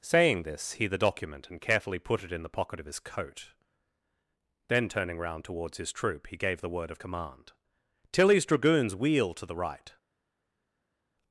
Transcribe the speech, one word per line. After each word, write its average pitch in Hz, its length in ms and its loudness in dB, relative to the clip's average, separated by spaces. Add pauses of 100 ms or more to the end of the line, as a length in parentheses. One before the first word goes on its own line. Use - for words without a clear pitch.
Saying 165 400 4
this, 78 320 -8
he 110 140 0
the 95 100 0
document, 87 540 0
and 87 100 -12
carefully 101 380 0
put - 240 -2
it 87 80 -10
in 85 100 -4
the 80 80 -10
pocket 87 300 -4
of 76 80 -12
his 73 120 -12
coat. - 540 -10 (1120)
Then, 120 220 2
turning 87 300 -2
round 82 260 -6
towards 85 320 -8
his 82 140 -8
troop, - 360 -4
he 92 100 -12
gave 92 220 -2
the 85 140 -6
word 85 160 -4
of 80 100 -12
command, 85 540 -10 (600)
"Tilly's 190 320 6
dragoons, 143 500 4
wheel 117 380 2
to - 120 -12
the 85 120 -8
right!" 82 340 -6 (1400)